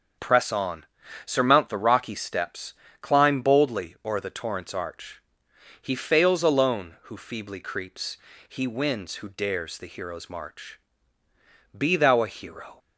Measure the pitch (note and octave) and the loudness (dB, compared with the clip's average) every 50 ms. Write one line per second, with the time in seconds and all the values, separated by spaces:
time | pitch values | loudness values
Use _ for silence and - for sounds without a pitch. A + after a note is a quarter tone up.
0 | _ _ _ _ - - B2 B2 - - A2 G#2 G2 F2+ E2 D#2+ - _ _ _ | _ _ _ _ 2 4 4 4 4 2 -4 -2 -2 -4 -6 -10 -14 _ _ _
1 | _ - - - - - - C3+ B2+ B2+ C#3 D3+ - _ A2+ G2 G#2 A2+ B2 B2 | _ -18 -18 -18 -12 -4 0 0 4 6 6 4 4 _ -6 0 4 4 4 4
2 | - - G#2 - - - - F2+ F2 - - - - - - _ _ - _ _ | 2 -4 -10 -10 -10 -6 -4 -4 -4 -4 -8 -16 -16 -16 -16 _ _ -20 _ _
3 | - - D3 C#3+ C#3+ D3 C#3+ C3+ A#2 C3+ C#3 C#3+ D3 C3+ A#2 G2+ F2+ D#2+ - _ | -2 2 4 6 6 4 4 2 4 4 6 6 6 4 0 -6 -6 -6 -14 _
4 | _ A2 G#2+ G2+ F#2 F#2+ _ - - A2+ G2+ F#2 F2+ - - F#2+ F2 D#2 - - | _ -4 -4 -4 -4 -6 _ -6 -6 -6 -6 -6 -8 -6 -6 -6 -6 -6 -8 -14
5 | - - - - _ _ _ _ _ _ _ _ _ - - _ _ - C3 B2+ | -18 -18 -18 -20 _ _ _ _ _ _ _ _ _ -20 -20 _ _ -6 -6 -6
6 | - - D#3+ D#3 E3+ F3+ F#3 E3 E3 D#3+ C#3+ C3+ C3 C3 A#2+ G#2 F2+ E2 - _ | 0 4 4 6 6 6 4 4 2 2 4 4 4 2 2 -2 -6 -10 -16 _
7 | _ - A2+ G#2 - - A#2+ A2+ G#2 G#2 G2 F#2 - - - G2+ F#2 F#2 _ - | _ -16 -16 -16 -12 -10 -10 -10 -8 -8 -12 -10 -10 -8 -8 -8 -8 -8 _ -10
8 | - - - _ _ - - - - _ - - C3 B2+ G#2+ A#2+ C#3+ D3 C3 G#2 | -10 -10 -10 _ _ -20 -20 -20 -20 _ -6 -4 -4 -4 -2 -2 -2 -2 -2 -4
9 | F#2 - - - - G2+ F#2+ - G2+ G2+ F#2+ F2 E2 E2+ - - F#2 E2+ - - | -6 -10 -12 -12 -12 -12 -6 -4 -2 -2 -2 -4 -4 -8 -12 -14 -14 -14 -12 -10
10 | F#2 F2 F2 E2+ - - F2+ E2+ D#2 D#2+ _ - - - - _ _ _ _ _ | -10 -10 -10 -12 -12 -10 -10 -10 -10 -12 _ -16 -18 -18 -18 _ _ _ _ _
11 | _ _ _ _ _ _ _ _ _ _ _ _ _ _ - G2 B2+ D#3+ F3+ E3 | _ _ _ _ _ _ _ _ _ _ _ _ _ _ -6 -4 0 0 2 4
12 | D3 C#3 B2+ A#2 A2+ G#2+ - - - F2 - - - - - _ _ _ _ | 6 6 6 6 4 0 -4 -14 -14 -14 -14 -16 -18 -18 -20 _ _ _ _